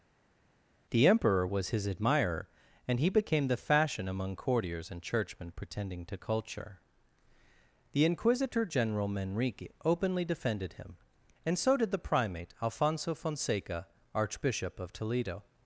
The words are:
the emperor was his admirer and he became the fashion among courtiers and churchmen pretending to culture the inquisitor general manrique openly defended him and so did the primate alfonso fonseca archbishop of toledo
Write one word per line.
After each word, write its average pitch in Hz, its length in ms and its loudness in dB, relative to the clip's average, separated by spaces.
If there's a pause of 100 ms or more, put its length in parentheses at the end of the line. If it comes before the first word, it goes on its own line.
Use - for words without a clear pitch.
(880)
the 120 160 6
emperor 107 400 6
was 95 260 -2
his 101 160 0
admirer 101 600 0 (420)
and 123 120 0
he 165 80 2
became 165 400 2
the 123 80 2
fashion 147 500 2
among 95 300 -2
courtiers 90 540 -2
and 87 120 -8
churchmen 98 480 -4
pretending 92 540 -6
to 98 120 -8
culture - 640 -6 (1120)
the 147 140 4
inquisitor 233 600 2
general 110 440 0
manrique 101 600 -2 (140)
openly 180 380 2
defended 113 520 -2
him 90 220 -14 (480)
and 170 140 0
so 269 180 4
did 226 140 0
the 185 80 -2
primate 98 640 -2
alfonso 151 500 0
fonseca 107 760 -4 (280)
archbishop 107 640 -2
of 90 140 -8
toledo 107 500 -2 (240)